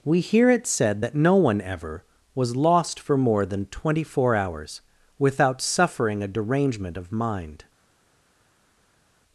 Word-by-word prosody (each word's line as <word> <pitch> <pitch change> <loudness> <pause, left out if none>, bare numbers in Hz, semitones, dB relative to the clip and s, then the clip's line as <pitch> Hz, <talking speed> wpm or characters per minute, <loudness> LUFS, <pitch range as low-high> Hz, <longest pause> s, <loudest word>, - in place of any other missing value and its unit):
We 165 +5 +2
hear 225 +8 +4
it 245 -1 +3
said 105 - 0
that 120 +5 -4
no 165 +5 +4
one 150 - +3
ever 85 -4 -10 0.3
was 125 -2 -2
lost 170 +4 +2
for 145 - 0
more 110 -6 +2
than 100 +1 -6
twenty 155 +9 -3
four 125 -6 +1
hours 85 -7 -6 0.4
without 135 -2 +2
suffering 120 - 0
a 100 - -6
derangement 110 -4 -3
of 90 -1 -13
mind. 100 -9 -6
120 Hz, 140 wpm, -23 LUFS, 100-155 Hz, 0.4 s, hear